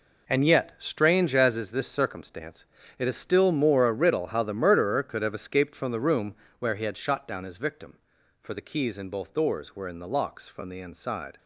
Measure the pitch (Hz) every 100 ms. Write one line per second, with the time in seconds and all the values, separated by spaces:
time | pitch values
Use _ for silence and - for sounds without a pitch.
0 | _ _ _ 131 147 156 - _ - -
1 | 151 185 170 131 131 113 104 123 127 -
2 | 139 - - - 82 - - _ - _
3 | 127 120 - 185 190 156 151 135 123 113
4 | 170 110 90 117 107 104 165 185 104 117
5 | 135 113 107 104 - 143 147 - 131 113
6 | 147 143 104 - _ _ 120 101 110 98
7 | - 139 - 95 95 90 143 _ 69 _
8 | _ _ _ _ - 101 - 156 127 98
9 | 95 98 87 - 156 87 71 101 92 85
10 | 87 139 98 - - - 95 92 90 82
11 | 127 101 69 -